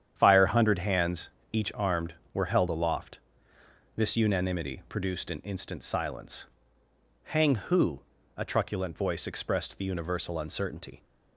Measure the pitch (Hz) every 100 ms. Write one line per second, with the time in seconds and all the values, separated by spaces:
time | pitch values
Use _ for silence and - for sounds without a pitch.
0 | _ _ 104 98 92 110 107 92 95 92
1 | 87 87 - _ _ 110 104 - 98 87
2 | 85 - _ 98 90 110 87 82 82 -
3 | - - _ _ _ _ - - _ -
4 | 110 117 107 95 92 90 71 65 - 107
5 | 95 90 - 80 - 95 - 85 - 90
6 | 80 62 - - - _ _ _ _ _
7 | _ _ - 156 156 117 - 180 104 69
8 | _ _ _ - 104 117 - 98 90 82
9 | 95 85 107 - - 92 - - 95 90
10 | 82 87 - 82 78 - 95 80 - -
11 | _ _ _